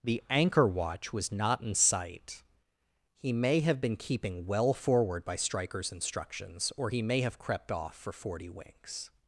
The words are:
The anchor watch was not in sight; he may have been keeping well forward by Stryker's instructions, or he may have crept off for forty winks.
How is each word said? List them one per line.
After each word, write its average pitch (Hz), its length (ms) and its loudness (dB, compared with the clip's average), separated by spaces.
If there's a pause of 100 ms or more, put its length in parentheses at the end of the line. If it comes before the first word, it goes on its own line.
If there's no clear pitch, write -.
The 120 260 0
anchor 143 380 6
watch 87 460 -2
was 104 180 -4
not 107 300 2
in 107 140 -4
sight; - 680 0 (680)
he - 180 -4
may 123 280 4
have 151 200 2
been 117 180 0
keeping 90 500 -4
well 110 260 4
forward 110 500 2
by 90 120 -4
Stryker's 92 560 -4
instructions, 87 840 -6
or 127 140 -2
he 117 160 0
may 123 180 2
have 123 160 -2
crept - 340 -4
off 80 260 -4
for - 160 -10
forty 87 360 -8
winks. - 600 -14 (160)